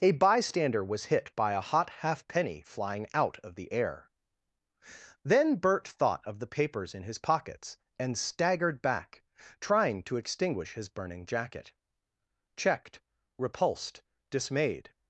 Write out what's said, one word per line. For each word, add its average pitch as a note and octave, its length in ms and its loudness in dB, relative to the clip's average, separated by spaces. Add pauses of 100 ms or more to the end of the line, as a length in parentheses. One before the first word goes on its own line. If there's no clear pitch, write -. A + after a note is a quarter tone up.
A F#3 100 8
bystander D#3 680 4
was G2+ 220 -4
hit - 300 0
by G#2+ 200 0
a G2 60 0
hot D#3+ 300 2
halfpenny D#3 720 -4
flying G#2 540 -6
out C#3+ 240 0
of F2+ 180 -16
the F#2 160 -10
air. G#2+ 380 -2 (1120)
Then G#3+ 320 6
Bert F#3 320 2
thought - 380 0
of G#2 140 -10
the A#2+ 60 -6
papers C#3 480 -2
in F#2+ 100 -12
his A2 140 -10
pockets, - 600 -2 (200)
and B2+ 200 -2
staggered E3+ 640 0
back, - 420 -2 (380)
trying E3 420 2
to B2 140 -4
extinguish A#2 560 -2
his G#2+ 160 -10
burning F2+ 360 -10
jacket - 460 -6 (840)
checked, - 440 -2 (380)
repulsed, - 640 -2 (280)
dismayed. C3+ 600 -2 (200)